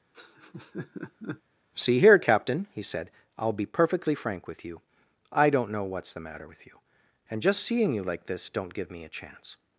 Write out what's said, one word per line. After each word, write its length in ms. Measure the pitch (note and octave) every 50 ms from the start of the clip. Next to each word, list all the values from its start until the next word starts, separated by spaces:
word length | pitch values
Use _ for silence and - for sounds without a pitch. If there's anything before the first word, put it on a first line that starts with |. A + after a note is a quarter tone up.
| _ _ _ - - - _ - - - - E3 - - - - - - _ - - - _ _ - - - - _ _ _ _ _ _ _
"See 240 | - - B2+ B2 B2+
here, 180 | D#3+ A3 G#3
Captain," 500 | F3 - - A2 G2+ - - B2 E3 G3+ _
he 100 | _ G#2+
said, 280 | G2+ - - E2+ E2+ - _ - _ _ _
"I'll 140 | - G#2+ A2+
be 140 | A2 G2+ G#2
perfectly 480 | - - - E3+ D#3+ F#3 E3+ - D#3 D3
frank 340 | - - A#2+ G2 E2+ -
with 180 | - E2 - -
you. 160 | F2 E2 D#2+ _ _ _ _ _ _ _ _ _ _
I 180 | - D3+ D3+ D3+
don't 220 | C3+ C3 A#2+ G#2
know 140 | G#2+ G#2+ G2
what's 280 | F#2+ F#2 F2+ - -
the 80 | - E2+
matter 260 | D#2+ D#2+ D2+ D2+ D#2
with 220 | D2+ - - -
you, 140 | - - - _ _ _ _ _ _ _ _ _ _
and 120 | A2+ A2
just 220 | A2+ F#3 G3+ - -
seeing 300 | - A#3 A#3+ A3 F3 B2
you 100 | G#2 F#2
like 220 | F2+ F2 - _
this 240 | - F#2 F2+ - -
don't 240 | - G#2+ F#2+ F2 -
give 160 | G2+ F2+ E2+
me 140 | F2+ E2+ D#2+
a 60 | D#2
chance. 480 | - - - D2 - - - - - _ _ _ _